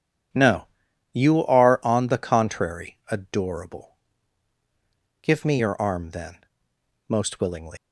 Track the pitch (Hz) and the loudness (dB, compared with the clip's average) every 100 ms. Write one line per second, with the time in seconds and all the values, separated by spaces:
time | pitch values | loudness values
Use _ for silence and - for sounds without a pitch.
0 | _ _ _ 131 135 87 - _ _ _ | _ _ _ 4 4 4 -6 _ _ _
1 | _ 170 160 160 - 127 123 127 117 120 | _ 0 2 2 4 6 6 4 0 0
2 | 123 123 - 117 110 - 87 82 85 _ | 0 -4 2 2 2 -2 -6 -6 -14 _
3 | - 107 95 104 92 85 87 - - _ | -10 -10 -4 -4 -4 -8 -10 -16 -18 _
4 | _ _ _ _ _ _ _ _ _ _ | _ _ _ _ _ _ _ _ _ _
5 | _ _ - 156 156 139 110 95 104 87 | _ _ -2 0 0 0 -2 -2 -2 -4
6 | 82 87 80 85 _ _ _ _ _ _ | -8 -12 -14 -18 _ _ _ _ _ _
7 | _ 110 - - 95 85 80 87 _ | _ -4 -2 -4 -6 -6 -14 -20 _